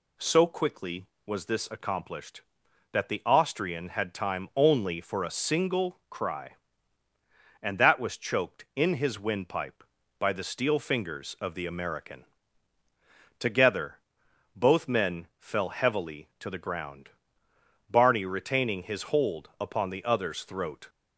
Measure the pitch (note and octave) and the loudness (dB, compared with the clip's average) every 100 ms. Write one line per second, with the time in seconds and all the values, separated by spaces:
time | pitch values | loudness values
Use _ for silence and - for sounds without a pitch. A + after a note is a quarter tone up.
0 | _ _ - E3 E3+ - D#3 - F#2 F2 | _ _ 4 6 6 2 -4 -2 -8 -8
1 | F#2 _ - G#2 - A2 - A2 - F#2 | -12 _ -6 -6 -2 -4 -4 -8 -4 -4
2 | F2 D#2+ - - _ _ _ _ _ G#2 | -4 -12 -12 -20 _ _ _ _ _ -4
3 | - G#2+ A#2 C#3 D#3+ - F#2+ E2+ F2 - | -2 -4 4 4 4 -2 -4 -4 -6 -6
4 | F#2+ - G2+ F#2 F#2+ - D3+ C#3 F#2+ E2+ | -6 -4 -4 -4 -4 4 4 4 0 -6
5 | - G2+ E2+ - - D#3+ F#3 F#3 F#3 - | -4 -4 -4 -6 -2 -2 0 -2 -4 -8
6 | _ - G2 D2 C2 - _ _ _ _ | _ -6 -6 -4 -12 -20 _ _ _ _
7 | _ _ _ _ - _ G#2+ G2 C3 D3 | _ _ _ _ -20 _ -8 4 4 4
8 | A#2 - - A2+ F2 - - - E3+ C#3+ | -2 -6 -2 -2 -2 -10 -12 -2 0 0
9 | C#3 G2+ G#2 G#2 F2+ F2 C#2+ _ - _ | -2 -2 -2 -2 -4 -8 -8 _ -20 _
10 | _ _ G2+ F#2+ F#2 - C3+ D3+ - C3 | _ _ -2 0 -8 -4 0 0 0 -2
11 | F2 D2 C#2 - F#2+ E2 E2+ F2 F2 D2+ | -2 -8 -10 -8 -6 -4 -6 -4 -4 -6
12 | - C2+ - _ _ _ _ _ _ _ | -10 -18 -20 _ _ _ _ _ _ _
13 | _ - - _ B2 A2 C3 F#2+ C#2+ - | _ -20 -20 _ -2 6 6 6 -8 -12
14 | _ _ _ _ _ - B2 D#3+ - A#2+ | _ _ _ _ _ 2 6 6 4 2
15 | F#2+ E2+ E2 _ - G#2+ F2+ - B2+ G#2 | 2 -2 -10 _ -4 -2 -2 0 0 2
16 | E2 D2 - _ G#2 F#2 F#2 F2 D2 C#2 | -6 -10 -16 _ -10 -8 -6 -6 -6 -12
17 | C2+ _ _ _ _ _ _ _ _ A#2 | -20 _ _ _ _ _ _ _ _ 6
18 | B2+ A#2 F#2+ F#2 - C3+ B2 F#2+ F2 G2+ | 8 6 -2 -4 -2 -2 0 -4 -4 -8
19 | - D3+ B2 D#2+ - _ G2+ A2 F#2+ F#2+ | 0 2 2 -2 -12 _ -4 -2 -2 -4
20 | A#2 A2+ F2+ D#2 - F#2+ E2+ C#2 - _ | 0 0 0 -6 -10 -6 -6 -6 -18 _
21 | _ | _